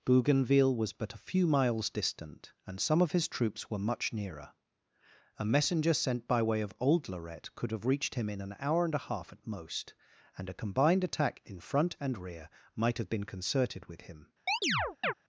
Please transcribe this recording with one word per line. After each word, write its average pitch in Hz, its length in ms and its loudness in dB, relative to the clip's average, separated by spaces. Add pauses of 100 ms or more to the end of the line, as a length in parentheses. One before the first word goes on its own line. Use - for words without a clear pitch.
Bougainville 135 720 4
was 110 180 -2
but - 200 -8
a - 100 -18
few 185 220 2
miles 127 460 2
distant, - 600 -6 (120)
and 92 160 -8
some 160 220 4
of 160 80 2
his 175 160 0
troops - 420 -2
were 101 180 -2
much - 240 -2
nearer; 90 420 -6 (840)
a 107 80 -2
messenger 147 480 4
sent 123 340 -2
by 120 140 4
way 110 200 2
of 104 180 -4
Old 147 280 4
Lorette 82 460 -8
could - 160 -4
have 104 160 -4
reached 143 300 0
him 117 120 0
in 104 140 -4
an 98 160 -6
hour 156 260 0
and 165 120 0
a 143 100 -4
half 98 260 -6
at - 140 -20
most, 92 480 -8 (460)
and 92 100 -6
a 92 100 -10
combined 147 440 2
attack - 420 -2
in 92 140 -12
front 156 400 0
and 135 180 -2
rear 85 320 -10 (260)
might 117 220 0
have 107 120 -4
been 101 160 -2
concerted 98 600 -2
with 85 160 -14
him. 78 280 -18 (1000)